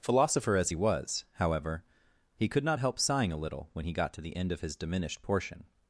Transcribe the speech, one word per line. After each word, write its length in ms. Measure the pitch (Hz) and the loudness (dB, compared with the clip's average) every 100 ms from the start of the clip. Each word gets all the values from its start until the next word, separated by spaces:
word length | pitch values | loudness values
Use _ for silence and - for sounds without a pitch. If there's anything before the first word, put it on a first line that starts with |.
Philosopher 560 | - 127 151 147 - 98 | 4 4 4 2 4 2
as 140 | 85 | 2
he 60 | 82 | 2
was, 480 | 107 80 - - - | 2 2 -2 -8 -8
however, 500 | - 85 80 76 80 _ _ _ _ _ _ | -2 0 2 -2 -6 _ _ _ _ _ _
he 100 | 110 | 0
could 160 | 143 | 2
not 160 | 151 151 | 0 0
help 220 | 131 - | 0 0
sighing 340 | - 139 104 | 0 2 2
a 40 | 78 | 0
little 340 | 78 73 71 | -4 -6 -8
when 140 | 90 | -6
he 80 | 80 | -4
got 200 | 85 80 | 0 -2
to 80 | - | -2
the 140 | 82 | -8
end 160 | 87 92 | -4 -2
of 80 | 85 | -2
his 160 | 80 | -4
diminished 460 | - 80 92 82 - | -6 -2 -2 -2 -6
portion. 420 | - 98 - - - _ | -2 -2 -2 -12 -20 _